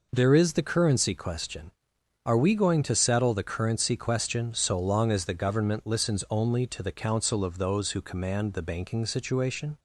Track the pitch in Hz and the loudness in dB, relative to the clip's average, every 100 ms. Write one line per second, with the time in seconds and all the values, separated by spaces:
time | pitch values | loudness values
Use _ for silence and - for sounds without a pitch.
0 | _ 123 127 147 175 160 151 170 170 123 | _ 2 6 6 6 0 0 2 4 4
1 | - 92 95 85 - 82 80 _ _ _ | 0 -2 -6 -6 -8 -10 -14 _ _ _
2 | _ _ - 117 160 214 185 165 139 110 | _ _ 0 4 4 4 4 4 2 0
3 | - 120 123 101 - - 113 113 - 117 | 2 4 2 0 -4 -2 -2 0 -2 -2
4 | - 117 - 120 117 113 - 92 92 104 | -2 -2 -2 -4 -4 -4 -2 0 2 2
5 | 113 101 - 87 98 107 104 107 107 110 | 2 0 -2 -2 -2 0 0 -2 -2 -2
6 | - 101 - 110 113 120 127 - 92 - | -2 -4 -2 -2 0 0 -2 -4 -8 -4
7 | 110 113 - 107 95 87 95 101 98 101 | -2 -2 0 -2 -2 -2 -2 0 -2 -6
8 | - 90 92 98 107 98 82 85 90 113 | -6 -6 -2 -2 -4 -4 -6 -6 -4 -4
9 | 110 131 - 127 127 - 151 151 | -2 -4 -2 -2 -2 -4 -8 -8